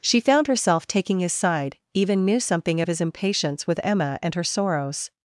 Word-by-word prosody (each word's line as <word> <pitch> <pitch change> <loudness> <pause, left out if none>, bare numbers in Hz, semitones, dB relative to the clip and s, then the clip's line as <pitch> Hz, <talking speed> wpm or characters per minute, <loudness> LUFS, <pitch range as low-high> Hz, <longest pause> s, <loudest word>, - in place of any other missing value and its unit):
She 240 - +4
found 275 +5 +4
herself 205 -11 +2
taking 195 -2 0
his 175 -1 -1
side, 160 -9 -1 0.2
even 195 -1 +2
knew 210 +5 +3
something 170 -6 0
of 165 - -1
his 170 0 -2
impatience 165 -3 -2
with 170 - 0
Emma 165 -9 0
and 170 -1 -3
her 175 -1 -3
sorrows. 150 -7 -2
180 Hz, 190 wpm, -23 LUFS, 165-200 Hz, 0.2 s, She